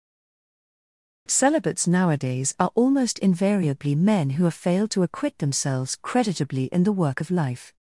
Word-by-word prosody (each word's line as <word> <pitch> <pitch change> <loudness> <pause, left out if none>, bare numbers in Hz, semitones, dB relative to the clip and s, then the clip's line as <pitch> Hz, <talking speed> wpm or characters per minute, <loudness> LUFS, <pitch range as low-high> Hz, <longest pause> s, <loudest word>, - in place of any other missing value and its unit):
"Celibates 275 - +2
nowadays 140 -7 0
are 180 -1 +1
almost 250 0 +2
invariably 175 -7 0
men 180 -2 +2
who 175 +6 0
have 170 - +1
failed 185 +6 -1
to 190 - +1
acquit 280 - -4
themselves 135 -3 -2
creditably 155 - -2
in 180 +6 +1
the 210 - +2
work 165 -5 -2
of 165 - -7
life. 140 -9 -3
175 Hz, 135 wpm, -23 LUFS, 140-205 Hz, -, Celibates